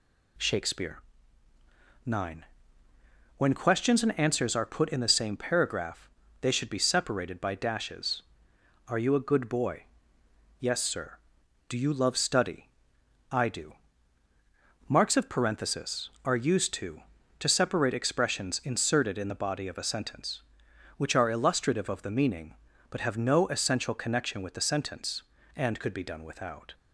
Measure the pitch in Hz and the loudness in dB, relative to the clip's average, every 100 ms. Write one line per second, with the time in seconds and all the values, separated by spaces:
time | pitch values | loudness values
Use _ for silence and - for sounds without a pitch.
0 | _ _ _ - - 104 - - 85 - | _ _ _ -4 0 0 -2 -4 -6 -8
1 | - - _ - _ _ - _ - - | -20 -20 _ -20 _ _ -20 _ -20 -12
2 | - 110 87 80 - - - - - - | -4 -2 -2 -8 -18 -20 -20 -20 -20 -20
3 | - - - - 139 131 - 185 - 233 | -20 -20 -20 0 2 4 4 4 4 4
4 | 226 185 156 - 120 117 113 - 156 139 | 2 2 2 2 0 0 -4 0 0 2
5 | 113 - 110 101 - 170 143 95 85 - | 0 0 -2 -6 0 2 2 -2 -6 -10
6 | - _ - - 131 127 123 135 - 180 | -20 _ -20 -4 -2 0 -4 -2 2 2
7 | - 101 87 90 98 98 117 110 - 87 | 0 -4 -4 -4 -4 -2 -2 -2 -6 -8
8 | 87 - _ _ _ _ _ _ - 117 | -6 -6 _ _ _ _ _ _ -4 0
9 | 123 143 123 143 117 123 113 85 - _ | 4 2 4 2 2 -2 -2 -4 -14 _
10 | _ _ _ _ _ _ 123 120 - 92 | _ _ _ _ _ _ 0 0 -2 -4
11 | 78 - _ _ _ _ _ 120 139 139 | -8 -16 _ _ _ _ _ -2 0 2
12 | 127 123 - 131 107 - - _ _ _ | 2 2 2 2 2 -4 -16 _ _ _
13 | _ _ _ 127 117 95 78 - _ _ | _ _ _ 0 0 -2 -14 -20 _ _
14 | _ _ _ _ _ _ _ _ - 143 | _ _ _ _ _ _ _ _ 2 4
15 | 214 - 190 - 117 107 - - - - | 6 2 0 0 0 0 -4 -4 -6 -8
16 | - - 135 123 131 185 - - 92 78 | -10 -8 -2 0 2 2 2 -4 -8 -12
17 | - _ _ _ 151 - 185 180 131 123 | -20 _ _ _ 0 2 2 4 2 2
18 | - - 120 - 95 - 143 120 - 151 | -4 0 0 0 -4 -6 -4 0 2 4
19 | 110 95 101 101 98 95 95 87 - 110 | 2 -2 -4 -4 -4 -4 -6 -6 -4 -4
20 | 101 - - - _ - _ - - - | -6 -10 -12 -12 _ -20 _ -20 -20 -6
21 | 143 135 117 117 143 180 - 110 95 98 | 2 4 4 4 2 2 0 0 -2 -6
22 | 101 113 143 85 80 - - _ _ - | -2 2 2 0 -10 -18 -20 _ _ -4
23 | 123 110 120 151 190 135 - 127 - 113 | -2 0 4 6 4 0 0 0 0 -4
24 | 117 120 - 104 92 - - 151 - - | -2 -2 -2 -6 -8 -4 0 0 -2 -8
25 | - - _ _ - - 127 107 123 98 | -8 -8 _ _ -18 -4 -2 0 -4 -4
26 | 90 80 80 - 90 76 - - _ | -8 -8 -12 -10 -10 -12 -16 -20 _